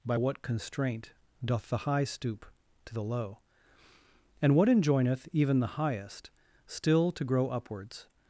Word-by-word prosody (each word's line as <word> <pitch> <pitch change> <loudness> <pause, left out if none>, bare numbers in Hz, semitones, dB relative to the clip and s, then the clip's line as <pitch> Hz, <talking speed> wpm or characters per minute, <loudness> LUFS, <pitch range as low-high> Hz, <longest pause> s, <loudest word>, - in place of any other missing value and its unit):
By 120 -1 0
what 130 +4 -1
constraint 120 0 -4 0.3
doth 120 -3 -2
the 120 - 0
high 140 +3 0
stoop 115 -5 -6 0.4
to - - -16
the 115 - -5
low? 110 -1 -5 1.0
And 145 -1 +6
what 190 +9 +7
enjoineth 135 - +3
even 140 -5 +3
the 120 - 0
highest 125 -11 -4 0.4
still 165 +3 +2
to 160 - -6
grow 130 0 +1
upwards? 110 -5 -9
130 Hz, 145 wpm, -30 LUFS, 115-145 Hz, 1.0 s, what